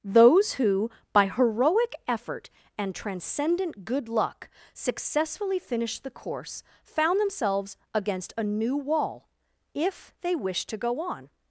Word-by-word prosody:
Those 235 - +8
who, 215 -3 +2 0.2
by 205 -1 +7
heroic 260 - +3
effort - - -4 0.3
and 200 -2 -3
transcendent 290 - -2
good 250 +3 -2
luck, 225 -1 -1 0.2
successfully 365 +6 -1
finished 235 -8 -3
the 270 - -6
course, - - -8 0.2
found 325 +5 +2
themselves 205 - -1 0.2
against 200 -4 -2
a 225 - -1
new 220 +5 0
wall, 295 +2 -1 0.5
if 350 +7 -3
they 355 0 0
wished 190 - -2
to 220 - -4
go 240 +6 -1
on. 360 +1 -6
240 Hz, 130 wpm, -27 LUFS, 210-320 Hz, 0.5 s, Those